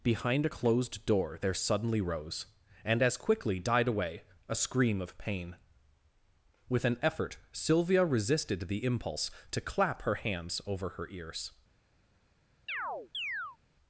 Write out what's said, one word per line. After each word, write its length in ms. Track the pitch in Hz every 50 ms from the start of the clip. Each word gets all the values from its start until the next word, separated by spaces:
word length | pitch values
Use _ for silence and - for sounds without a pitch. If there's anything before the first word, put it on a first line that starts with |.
| -
Behind 440 | 123 113 - - 120 127 143 147
a 40 | 151
closed 560 | - - - 120 117 123 127 - - - -
door 320 | - 107 98 87 78 73 85
there 140 | - 95 92
suddenly 460 | - - - 110 101 110 117 113 110
rose, 460 | 92 87 82 78 76 80 - - - - _ _ _ _ - - -
and 180 | 107 113 117
as 140 | 131 123 -
quickly 420 | - - - 220 220 - 113 95 90
died 300 | 87 120 117 120 120 123
away, 340 | 110 101 92 82 82 85 - - - _ _ -
a 60 | 113
scream 460 | - - - - 127 127 117 104 95
of 180 | 90 - - -
pain. 380 | - 110 101 90 87 85 90 - - _ _ _ _ _ _ _ _ _ _ _ _ _ _ _ _ _ _ _ _ -
With 160 | 127 120 -
an 140 | 123 120 -
effort 360 | - 160 - - 98 80 - - - _
Sylvia 540 | - - - - 160 165 170 170 190 185 185
resisted 640 | 165 135 113 101 104 151 156 - - 101 90 92 87
the 160 | 101 107 120
impulse 460 | 127 123 110 - - 76 - - - - - - -
to 100 | - 123
clap 420 | - - - - 196 165 123 -
her 140 | - 120 104
hands 440 | - - 113 95 87 85 87 - - -
over 240 | 101 101 90 95 87
her 180 | - - 87 -
ears. 500 | 98 90 82 80 - - - - - _ _ _ _ _ _ _ _ _ _ _ _ _ _ _ _ _ _ _ _ _ _ - - - - - 719 571 - - - 1077 - - - 1077 1077 1077 988 _ _ _ _ _ _